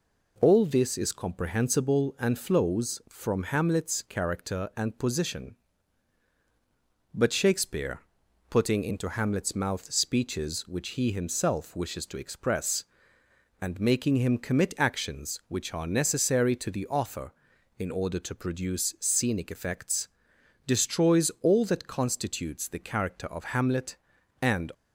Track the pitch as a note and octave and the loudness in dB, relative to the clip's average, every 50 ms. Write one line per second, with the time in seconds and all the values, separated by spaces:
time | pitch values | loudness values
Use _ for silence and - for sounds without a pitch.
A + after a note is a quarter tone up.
0 | _ _ _ _ _ _ _ - - D3 F#3+ A3+ A3 D#3 C3+ B2+ B2+ - - - | _ _ _ _ _ _ _ 4 8 8 8 8 6 4 4 2 2 2 0 -4
1 | F#2+ - - - - F2+ F2 - F2+ E2 F2 A2 B2 B2 - D3 C3 C3+ C#3 C#3 | -4 -4 -4 -4 -6 -6 -4 -4 -6 -2 2 0 2 4 2 2 2 4 2 2
2 | C#3 C3+ - - B2+ A#2+ B2 A#2+ - - F#3 E3+ G2+ F2 F2+ A2 B2 - - - | 2 0 -2 -2 0 0 0 0 0 2 2 4 4 4 2 0 -2 -2 -6 -10
3 | - - - - - A2+ G2 F#2+ F#2 - C3+ D3 D#3+ E3+ E3 E3 D#3 - - - | -14 -20 -20 -6 -2 -2 0 0 -2 0 0 2 2 2 2 0 0 -2 -6 -6
4 | - _ - G#2 F2+ E2+ F2 - _ - G2+ F2+ F#2+ - _ - A2 A2+ - _ | -6 _ -4 -2 0 0 -2 -4 _ -6 -4 -4 -4 -6 _ -4 -4 -4 -2 _
5 | - B2 A#2+ D#3 F3 - - D2+ B1+ C2 - _ _ _ _ _ _ _ _ _ | -2 0 0 0 -2 -2 -4 -8 -10 -12 -16 _ _ _ _ _ _ _ _ _
6 | _ _ _ _ _ _ _ _ _ _ _ _ _ _ _ _ _ _ _ _ | _ _ _ _ _ _ _ _ _ _ _ _ _ _ _ _ _ _ _ _
7 | _ _ - G#2 A#2 A#2 - - - G3 F#3 - - - - D#2 C#2 C2+ - - | _ _ 0 2 2 2 4 4 4 4 4 4 -2 -4 -4 -4 -4 -4 -6 -8
8 | _ _ _ _ _ _ _ _ _ _ - A#2+ A2 - G#2+ G#2 E2+ G2+ A2 G2 | _ _ _ _ _ _ _ _ _ _ 2 2 4 4 0 0 0 -2 -4 -4
9 | - F2+ - A#2 A2 G#2 G2+ F#2+ - - - G2 F#2+ G2 F#2+ F#2+ - - - - | -6 -6 -2 -2 0 0 0 -2 -2 -2 -2 -2 -2 -2 -2 -4 -6 -4 -2 -2
10 | - _ - B2 B2 - - - D2+ D2+ E2+ - - - F2 F2+ - - - B2+ | -2 _ 0 0 0 0 -4 -4 -4 -4 -6 -8 -8 -6 -8 -8 -8 -6 -4 0
11 | B2+ A#2+ G2+ F#2+ F2 E2 - - - E3 G#2+ D#2+ - - - F2+ F2 - - F2+ | 0 0 0 -2 -4 -2 -2 0 0 0 0 -2 -4 -8 -6 -6 -4 -4 -4 -10
12 | D#2+ _ - C#2 C#2 - - - - B2+ F2 D#2 - - - - - _ _ _ | -8 _ -10 -10 -10 -12 -14 -6 -2 -2 -2 0 -2 -2 -4 -4 -6 _ _ _
13 | _ _ _ _ _ _ _ _ _ _ _ _ F#2+ F#2 F2+ F#2 G2+ A#2+ B2+ B2+ | _ _ _ _ _ _ _ _ _ _ _ _ -6 -6 -4 0 2 2 2 2
14 | - D3+ C#3 B2+ B2 B2+ B2 A#2 - - B2+ C#3 F3+ F#3+ - - C#3+ B2+ - - | 2 2 2 4 4 2 2 0 0 0 2 2 2 2 2 0 0 0 0 -2
15 | - - D2 C2+ D2 - - - _ _ F2 F#2 E2+ - - E2 D#2+ E2 F#2 B2 | -8 -8 -8 -10 -10 -10 -10 -12 _ _ -6 -6 -4 -4 -6 -6 -4 0 0 0
16 | D3+ - - C#3 - - C3+ B2 B2 B2 B2 A#2+ - A2 F#2+ F#2+ F#2+ - C#3 C#3+ | 0 0 0 0 0 2 4 4 4 4 2 0 -4 -6 -6 -6 -6 -2 -2 -2
17 | B2+ - - - C2 C#2+ _ _ _ _ _ _ _ _ _ - F#2 F2+ - F#2 | -2 -2 -6 -10 -10 -12 _ _ _ _ _ _ _ _ _ -8 -6 -4 -2 -2
18 | F#2+ F#2 F2+ F2 - - - _ - F#2 E2+ F2 F2+ F#2 F#2 F2 - - - _ | 0 0 -2 -4 -6 -6 -12 _ -6 -6 -4 -2 -2 -2 -2 -2 -2 -4 -4 _
19 | - - - - B2 A#2+ A2+ F#2+ E2 - - - - - - - - - - - | -2 0 0 2 2 0 -2 -2 -4 -6 -10 -8 -6 -6 -6 -6 -6 -6 -6 -6
20 | - _ _ _ _ _ _ _ _ _ _ _ _ - B2+ A#2 - - - - | -6 _ _ _ _ _ _ _ _ _ _ _ _ 0 2 2 2 -2 2 2
21 | E3 E3 E3+ E3 D#3+ - - _ - D#3+ F#3+ A#3 A#3 G3 F3+ - - - - - | 4 6 6 6 4 2 -4 _ 4 4 4 4 4 2 -2 -2 -4 -8 -2 -2
22 | B2+ B2 - - - - - - F2 D#2+ D2 - - - - E2 _ - - G#2+ | 0 0 0 -2 -4 -6 -4 -6 -6 -6 -6 -8 -8 -8 -8 -10 _ -4 -2 -2
23 | G2 F2+ - - - - - F2 - - - B2+ B2+ B2+ B2+ C3 B2+ - - _ | -2 -2 -4 -8 -12 -8 -8 -8 -8 -4 0 0 2 2 2 0 -2 -6 -16 _
24 | _ _ _ _ _ _ _ _ - B2+ G#2+ F2+ E2+ D#2+ - _ _ _ | _ _ _ _ _ _ _ _ 2 2 2 2 -2 -6 -10 _ _ _